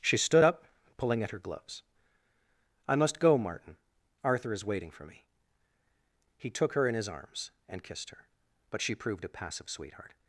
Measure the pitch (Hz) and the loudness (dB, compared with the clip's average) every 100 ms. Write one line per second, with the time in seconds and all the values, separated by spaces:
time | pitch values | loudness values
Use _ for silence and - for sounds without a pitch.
0 | - 117 - 160 160 175 - _ _ - | 2 0 6 8 8 4 -14 _ _ -6
1 | 123 117 104 101 92 78 - - _ _ | -2 0 -2 -6 -8 -10 -10 -16 _ _
2 | _ _ _ _ _ _ _ _ - 139 | _ _ _ _ _ _ _ _ -2 2
3 | 151 - 165 143 95 85 - 85 _ _ | 2 4 6 6 2 -8 -14 -20 _ _
4 | _ _ 131 127 120 104 101 101 82 - | _ _ 0 0 0 -4 -2 -4 -4 -14
5 | 76 - _ _ _ _ _ _ _ _ | -18 -18 _ _ _ _ _ _ _ _
6 | _ _ _ _ 123 - 156 143 127 113 | _ _ _ _ -10 -2 0 2 2 2
7 | 101 76 73 - - _ - 90 - 82 | -4 -8 -12 -14 -14 _ -14 -14 -12 -14
8 | - - _ _ _ _ _ 107 - 107 | -14 -18 _ _ _ _ _ -6 -4 -4
9 | 117 98 90 - 85 - - - 71 - | -4 -4 -8 -10 -10 -10 -12 -12 -12 -14
10 | - _ | -20 _